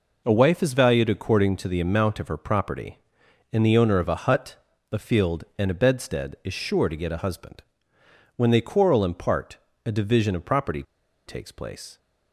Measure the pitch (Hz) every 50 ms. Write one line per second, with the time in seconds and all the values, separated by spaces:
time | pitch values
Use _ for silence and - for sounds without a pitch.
0 | _ _ _ _ _ 123 110 110 131 156 175 - 196 151 123 139 131 123 120 120
1 | 113 110 101 - - - 113 104 98 98 95 - - 95 90 87 85 87 98 110
2 | 110 107 104 - 80 - 80 73 _ - 110 101 - - 69 65 53 50 - _
3 | _ _ _ _ _ _ _ _ _ _ - 110 110 110 110 117 117 110 101 90
4 | 85 - 82 - - - 131 143 - - - _ _ _ _ _ _ _ - 104
5 | - - 123 110 95 85 85 80 - _ _ - 101 95 90 95 123 131 135 123
6 | - - - 71 67 71 73 _ _ 95 90 - - - 208 180 123 82 80 76
7 | 85 82 82 82 - 98 85 - - - - - _ _ _ _ _ _ _ _
8 | _ _ _ _ _ _ _ - 120 117 117 113 113 - - 202 196 185 147 110
9 | 98 90 87 - - 127 95 69 - _ - _ _ _ _ _ _ 117 104 110
10 | 104 101 120 117 104 107 92 85 82 - 131 139 - - 80 71 67 _ _ _
11 | _ _ _ _ _ - - - 52 - _ - 64 53 50 - - - - _
12 | _ _ _ _ _ _